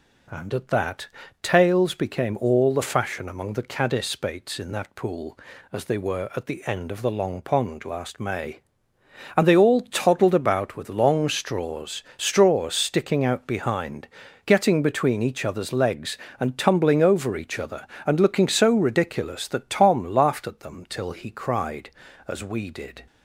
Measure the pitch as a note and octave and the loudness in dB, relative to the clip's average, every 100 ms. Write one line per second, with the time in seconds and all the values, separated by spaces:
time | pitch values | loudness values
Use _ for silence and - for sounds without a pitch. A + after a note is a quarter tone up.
0 | _ _ _ F2 F#2 B2+ - B2 E2 - | _ _ _ -14 -6 -8 -2 -2 -2 -8
1 | - - - _ - F3 F3+ F3+ F3+ - | -16 -18 -20 _ 2 4 6 4 0 -2
2 | C3 - A#2+ G#2 A#2+ B2 C3 C3+ - C#3+ | -6 -2 -4 -2 2 4 4 0 0 -2
3 | - - F#2 F2+ F#2+ G#2+ - - C3 B2 | -2 -8 -10 -8 -6 -8 -8 -4 -2 -2
4 | - - F#2+ E2+ - - F2+ G#2 F#2+ - | -4 -6 -6 -8 -12 -10 -8 -8 -10 -10
5 | G#2+ E2+ D#2+ - - - _ G#2 - G#2+ | -8 -8 -10 -14 -20 -20 _ -12 -4 -4
6 | F#2+ F#2 G2 - - C#3+ - G2 E2+ G2+ | -2 -4 -4 -8 -8 -8 -6 -6 -6 -4
7 | A#2+ G#2+ F#2+ F#2 - C#3+ G#2+ D#2+ - E2+ | -4 -2 -4 -6 -2 -2 -2 -8 -10 -10
8 | F2+ - G2+ F#2 D2+ - _ _ _ _ | -10 -8 -6 -6 -8 -12 _ _ _ _
9 | _ - - - E3 F3 G#3+ B3 B3 - | _ -20 -2 2 6 8 6 4 0 0
10 | F3+ F3 F#3 F3 B2 F#2+ G2+ - - G2+ | 2 6 4 4 2 0 -2 -8 -8 2
11 | B2+ D#3 D3+ - - G#2 E2 D#2 D2+ - | 2 4 0 -4 -4 -4 -4 -8 -10 -14
12 | - - - - F#3+ C3+ E2 - - E3 | -14 -8 -2 6 6 6 0 -2 -2 -2
13 | - D3 B2+ B2 - G#2+ - G2+ D#2 D2 | 0 2 2 0 -2 -4 -2 -2 -6 -10
14 | - - - _ - G3 - D#3+ D3 - | -16 -20 -20 _ 2 4 4 2 2 0
15 | C#3+ G#2+ B2 B2+ A2 G2 F#2+ B2+ B2+ D#2 | 0 2 -2 -2 -6 -4 -4 2 2 0
16 | D#2 - - - B2+ B2+ - F#3 D#3 D3+ | -8 -12 -16 -6 -6 2 2 4 4 6
17 | E3+ G3 C3+ F2 E2 - D#2 - - - | 4 4 0 -6 -6 -8 -8 -10 -14 -6
18 | - D3+ F#3+ - F#3 - A3 A#3 C#3+ A#2+ | 0 4 4 4 2 4 4 4 2 2
19 | E3+ - E2 F2+ - C3 _ - G3 C#3+ | 0 -4 -6 -8 -6 -8 _ 4 4 4
20 | F2 A2+ D3 - - - - D#2 F2 - | 0 2 2 0 -12 -12 -16 -16 -12 -8
21 | F2+ F2 G#2 - - A#2 D#2+ D2+ - _ | -8 -8 -12 -8 -2 -2 -2 -6 -14 _
22 | - - - F#2 G2 A2+ G2 D#2 C2+ B1 | -20 -18 -12 -10 -8 -8 -8 -12 -16 -18
23 | - _ | -20 _